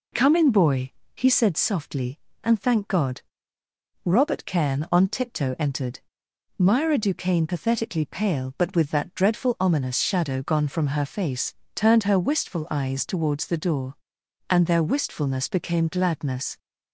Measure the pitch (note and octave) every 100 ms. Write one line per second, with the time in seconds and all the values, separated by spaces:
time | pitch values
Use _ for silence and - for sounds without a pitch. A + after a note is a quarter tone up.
0 | _ - C4+ E4+ D#4 G#3 D#3+ C3 C3 -
1 | - - B3+ - G#3+ D#3+ - F#3 - C#3
2 | B2 C#3 - - - A3+ B3+ A3+ G3+ F3+
3 | C3+ B2+ _ _ _ _ _ _ _ _
4 | F3 F#3+ D4 - - F3+ C#3+ C3+ D3+ F3
5 | G3 - B3 - C3+ C3 D3 C3 B2+ -
6 | _ _ _ _ _ - F#3 A#3+ D#4+ C#4+
7 | G#3 F3 F3+ F3 D#3+ F3 A3+ A#3 - D#3+
8 | D3+ - G#3 C#3+ C3 - F3 E3+ D3+ D3+
9 | - - G3 A3 B3+ - F#3 D#3 B2+ B2+
10 | - F#3 D#3 C3 C#3 D3+ D3 - C#3+ D3
11 | C#3 - E3+ B2+ - - - - G#3+ A3+
12 | G3+ G3 F#3 D4+ - E3 D3+ D3 C3+ C3+
13 | - F3 D#3 C#3+ - E3 F3 C#3+ C3 -
14 | _ _ _ _ _ F3+ E3+ E3+ D#3+ C#4+
15 | - - C#3 C3+ - F3+ - E3+ E3 F#3
16 | F3+ D#3+ C#3 B2+ - - _ _ _